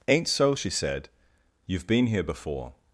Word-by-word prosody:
Ain't 145 +5 +5
so?" 140 -1 +4
she 135 -8 -3
said." - - -2 0.6
You've 90 -1 -5
been 120 +2 +4
here 100 -6 0
before. 65 -3 -7
110 Hz, 165 wpm, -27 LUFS, 90-140 Hz, 0.6 s, Ain't